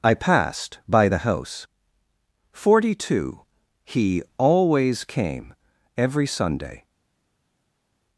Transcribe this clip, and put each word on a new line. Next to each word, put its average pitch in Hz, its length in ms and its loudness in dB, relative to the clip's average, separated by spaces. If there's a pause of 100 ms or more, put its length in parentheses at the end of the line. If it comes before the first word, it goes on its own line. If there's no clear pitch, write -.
I 113 120 4
passed - 640 -2 (100)
(by) 107 200 6
the 95 220 0
house. - 380 -6 (840)
Forty 220 480 2
two. 82 400 -4 (420)
He 95 400 0 (140)
(always) 143 680 2
came 69 500 -6 (420)
every 135 320 0
Sunday. 71 560 -6 (1300)